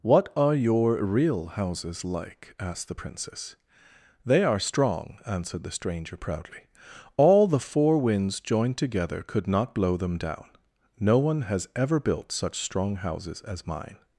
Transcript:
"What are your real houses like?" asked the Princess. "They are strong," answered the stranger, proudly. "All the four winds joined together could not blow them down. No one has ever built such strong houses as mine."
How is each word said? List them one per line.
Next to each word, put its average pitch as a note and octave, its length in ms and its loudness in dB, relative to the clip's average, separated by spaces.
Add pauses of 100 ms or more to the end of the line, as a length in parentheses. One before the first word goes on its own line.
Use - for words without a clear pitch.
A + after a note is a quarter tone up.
"What D3+ 340 6
are D3 200 2
your A2+ 480 2
real G#2 420 0
houses F2 580 -6
like?" - 560 -8
asked F2+ 280 -8
the - 120 -10
Princess. - 600 -12 (640)
"They D#3+ 220 4
are A2 120 4
strong," G2+ 680 -2
answered F2+ 380 -4
the E2+ 120 -10
stranger, E2+ 400 -6
proudly. - 520 -8 (500)
"All G3 300 8
the D3 120 2
four D3+ 380 2
winds G2+ 420 2
joined A#2 380 0
together G#2+ 460 -2
could G2 220 -2
not G2 300 0
blow F2+ 220 2
them F2 200 -2
down. - 340 -8 (500)
No G#2+ 160 4
one D3+ 240 0 (100)
has F#2+ 240 -2
ever C#3+ 240 0
built E2+ 320 -2
such - 260 -6
strong G2 380 -2
houses F2 460 -8
as F#2 260 -10
mine." E2 300 -10 (200)